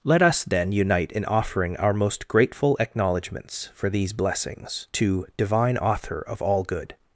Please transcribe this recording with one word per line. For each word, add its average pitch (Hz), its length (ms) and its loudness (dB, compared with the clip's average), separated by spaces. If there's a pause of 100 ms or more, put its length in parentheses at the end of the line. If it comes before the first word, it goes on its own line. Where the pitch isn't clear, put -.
Let 165 200 4
us, 170 200 4
then, 92 280 0
unite 98 400 2
in 104 140 -2
offering 95 520 0
our 101 160 2
most 104 340 -2
grateful 127 520 2
acknowledgments 95 960 -4
for - 120 -4
these 98 260 0
blessings - 800 -4
to 95 340 2 (100)
Divine 113 400 2
Author 90 500 -2
of - 140 -8
All 98 220 2
Good. 90 320 -6 (200)